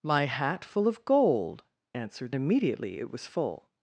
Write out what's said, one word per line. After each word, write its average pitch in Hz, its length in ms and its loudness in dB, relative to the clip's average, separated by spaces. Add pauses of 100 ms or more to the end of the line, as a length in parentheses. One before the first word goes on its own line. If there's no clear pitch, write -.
'My 147 220 4
hat 139 400 -4
full 208 220 0
of 226 180 -2
gold,' 147 580 2 (300)
answered 117 420 -8
immediately 135 640 0
it 123 100 -8
was - 180 -12
full. 120 420 -6 (140)